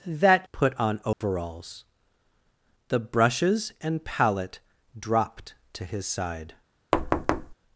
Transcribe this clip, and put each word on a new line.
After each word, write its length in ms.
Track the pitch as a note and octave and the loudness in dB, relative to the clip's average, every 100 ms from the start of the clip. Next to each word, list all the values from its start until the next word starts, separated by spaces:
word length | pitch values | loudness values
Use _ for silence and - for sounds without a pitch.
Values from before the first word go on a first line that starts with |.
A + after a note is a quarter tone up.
"That 440 | F3+ D3+ F#3+ B2+ - | -8 4 6 6 2
put 220 | - C3+ - | 0 0 2
on 200 | A2+ G#2+ - | 0 0 -2
overalls." 760 | G#2+ G#2 F2+ E2+ E2 - - _ _ _ _ _ _ _ _ _ _ _ | -2 0 -2 -4 -10 -14 -18 _ _ _ _ _ _ _ _ _ _ _
The 100 | B2 | -2
brushes 720 | A2 A#2 A2+ B2 F3 A3 - - | 0 4 4 4 0 0 -4 -8
and 240 | D#3 D#3+ | -4 -4
palette 540 | - - A#2 G2 F#2 - _ _ _ A2+ | -6 2 2 2 -6 -10 _ _ _ -14
dropped 560 | G#2+ A2+ G#2 - - - _ | 0 0 0 -6 -20 -20 _
to 120 | - F#2 | -12 -8
his 220 | G#2 F#2 | -8 -6
side. 480 | - F2+ E2 D#2+ - _ _ _ - - - - - - - _ | -6 -6 -8 -12 -18 _ _ _ -2 0 0 0 -4 -8 -20 _